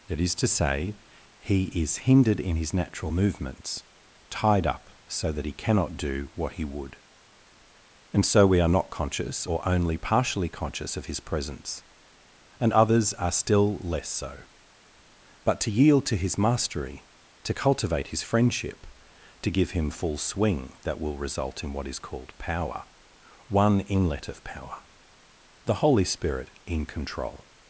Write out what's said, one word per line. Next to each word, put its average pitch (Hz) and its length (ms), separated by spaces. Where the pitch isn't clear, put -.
That 78 120
is 87 160
to - 120
say 78 500
He 95 280
is 82 340
hindered 123 400
in 85 160
His 80 180
natural 85 380
movements; 87 760
tied 104 380
up, - 220
so - 240
that 73 140
He 73 80
cannot 90 440
do 71 380
what 80 180
He 78 120
would. 69 320
And 101 140
so 101 220
we 92 120
are 85 80
not 85 220
conscious - 560
or 82 240
only 87 300
partially 110 520
conscious - 460
of - 120
His 76 120
presence. - 640
And 117 120
others 110 440
are 87 160
still 104 480
less 82 300
so. 69 300
But 98 180
to 110 100
yield 135 360
to - 80
His 90 220
mastery, 101 680
to - 100
cultivate 92 540
His - 160
friendship, - 640
to - 100
give 90 200
Him 78 200
full 76 260
swing 78 640
that 78 160
will 76 180
result 69 460
in 71 100
what 69 140
is 67 120
called - 380
power. 82 480
One 101 340
inlet 95 460
of - 160
power - 400
the 110 100
Holy 117 300
Spirit 67 460
in 78 180
control. 67 580